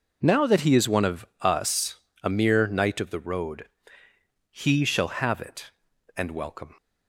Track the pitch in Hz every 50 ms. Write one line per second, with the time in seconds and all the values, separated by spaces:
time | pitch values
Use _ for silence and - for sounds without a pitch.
0 | _ _ _ _ - 156 190 - 226 233 220 165 147 156 135 127 113 113 107 104
1 | 101 95 90 85 - _ _ _ - 95 85 76 - - - - - - - _
2 | _ _ _ _ - 98 95 104 110 110 110 110 110 104 101 95 101 104 98 -
3 | 101 90 - 85 - 87 90 92 85 80 76 71 - _ _ _ _ - - -
4 | - _ _ _ _ _ _ _ _ _ _ - - 147 143 143 143 131 - -
5 | 90 85 - - 135 123 110 - - - _ - - - _ _ _ _ _ _
6 | _ _ _ - 92 82 80 80 76 76 - - 87 76 - _ _ _ _ _
7 | _